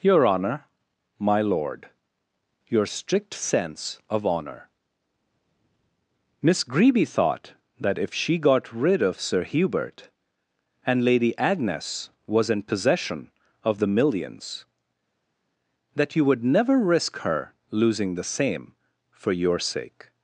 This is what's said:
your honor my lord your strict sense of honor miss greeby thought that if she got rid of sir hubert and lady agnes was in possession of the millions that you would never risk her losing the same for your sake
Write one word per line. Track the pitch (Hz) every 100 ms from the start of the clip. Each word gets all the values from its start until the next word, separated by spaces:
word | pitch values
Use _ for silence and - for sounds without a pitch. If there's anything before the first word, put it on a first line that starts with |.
your | 190 180
honor | 117 92 98 139 _ _ _ _ _ _
my | 104 104
lord | 107 87 73 62 - _ _ _ _ _ _ _ _
your | 110 101
strict | - - 196 208
sense | - - 123 85 78 - - _
of | 107
honor | 101 85 71 62 - _ _ _ _ _ _ _ _ _ _ _ _ _ _ _ _ _
miss | 151 180
greeby | - 131 247 240
thought | 151 - 82 62 - _ _ _
that | 104 98
if | 101
she | - - 170
got | 143 131 -
rid | 113 151 190
of | 98 87
sir | - 95
hubert | 87 151 185 92 62 - - _ _ _ _ _ _ _ -
and | 127
lady | 123 123 117 -
agnes | 135 190 110 76 - - - _
was | - 110 110
in | 104
possession | - 104 110 175 - 78 62 _ _ _
of | 113 104
the | 101
millions | 101 143 101 67 55 - - - _ _ _ _ _ _ _ _ _ _ _ _
that | - 147
you | 165
would | 139 127
never | 120 165 240 269
risk | 190 170 - -
her | - 78 67 _ _
losing | 107 113 107 98 87
the |
same | 82 - 135 78 60 _ _ _ _
for | _ -
your | 90 87 87
sake | - - 62 _ - _